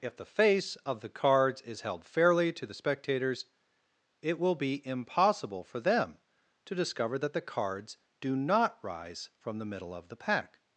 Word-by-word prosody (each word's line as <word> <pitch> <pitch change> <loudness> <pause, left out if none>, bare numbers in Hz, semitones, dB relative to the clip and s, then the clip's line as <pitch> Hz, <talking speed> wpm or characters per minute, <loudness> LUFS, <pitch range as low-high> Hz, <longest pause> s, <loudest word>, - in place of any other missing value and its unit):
If - - -8
the - - -11
face 195 -2 +4
of 130 -6 -6
the - - -9
cards 135 -1 +4
is 115 -2 -11
held 90 -7 -6
fairly 170 - +5
to 165 - -8
the - - -13
spectators, 130 -3 -1 0.8
it 165 +1 -1
will 180 +1 +3
be 140 -2 -3
impossible 130 - +1
for 80 - -9
them - - +2 0.5
to - - -7
discover 135 -8 -1
that 145 +1 -3
the 170 - 0
cards 100 -5 -5 0.2
do 135 0 -1
not 220 +11 +3
rise 85 0 -9
from 110 -1 -8
the 110 - -7
middle 95 -3 -9
of 85 -1 -13
the - - -13
pack. - - -1
135 Hz, 180 wpm, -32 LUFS, 110-170 Hz, 0.8 s, fairly